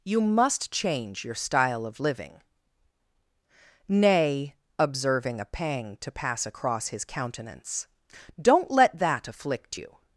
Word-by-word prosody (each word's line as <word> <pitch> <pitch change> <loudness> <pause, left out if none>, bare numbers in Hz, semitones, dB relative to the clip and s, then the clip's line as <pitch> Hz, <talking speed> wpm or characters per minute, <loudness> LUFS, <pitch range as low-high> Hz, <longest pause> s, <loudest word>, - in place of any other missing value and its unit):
You 210 +3 +1
must 230 +5 +3
change 120 - -3
your 115 -1 -9
style 120 -1 +1
of 110 +1 -12
living 140 -7 -4 1.5
nay," 160 -9 +3 0.2
observing 130 -5 0
a 100 - -7
pang 125 - -6
to - - -9
pass - - -3
across 115 0 -3
his 110 -3 -7
countenance, 120 -4 -7 0.5
"don't 310 - +6
let 265 -1 +6
that - - 0
afflict - - -7
you. - - -15
140 Hz, 125 wpm, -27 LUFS, -, 1.5 s, don't